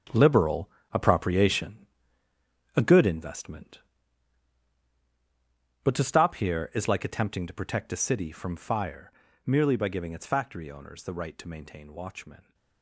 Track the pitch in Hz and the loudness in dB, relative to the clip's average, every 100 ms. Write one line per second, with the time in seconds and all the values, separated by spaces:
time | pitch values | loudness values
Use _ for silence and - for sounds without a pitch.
0 | - 113 147 131 80 76 87 _ _ - | -2 6 6 6 2 -2 -6 _ _ 2
1 | - 87 92 90 101 - - - _ _ | 4 4 4 4 4 2 -6 -16 _ _
2 | _ _ _ _ _ _ _ - 113 180 | _ _ _ _ _ _ _ -2 6 8
3 | 110 80 78 - - 78 - - _ _ | 8 0 -8 -12 -14 -16 -16 -20 _ _
4 | _ _ _ _ _ _ _ _ _ _ | _ _ _ _ _ _ _ _ _ _
5 | _ _ _ _ _ _ _ _ - 131 | _ _ _ _ _ _ _ _ -2 0
6 | 135 160 170 - 95 82 - 113 104 98 | 2 2 2 0 -2 -2 -4 -4 0 -2
7 | - - 107 101 87 - - 113 - 87 | -2 -4 -4 -4 -8 -8 -6 -6 -6 -8
8 | - 117 82 - 92 85 - 110 90 69 | -4 -4 -4 -8 -10 -10 -4 -4 -4 -10
9 | 80 _ _ _ - 139 147 120 104 92 | -20 _ _ _ -2 0 2 0 -2 -4
10 | 85 82 - 139 127 85 76 71 78 76 | -8 -12 -4 -4 -4 -12 -12 -14 -16 -14
11 | - 87 82 - 82 78 76 78 73 78 | -10 -8 -8 -10 -14 -14 -14 -18 -16 -14
12 | 92 - - 69 _ _ _ _ | -14 -14 -20 -20 _ _ _ _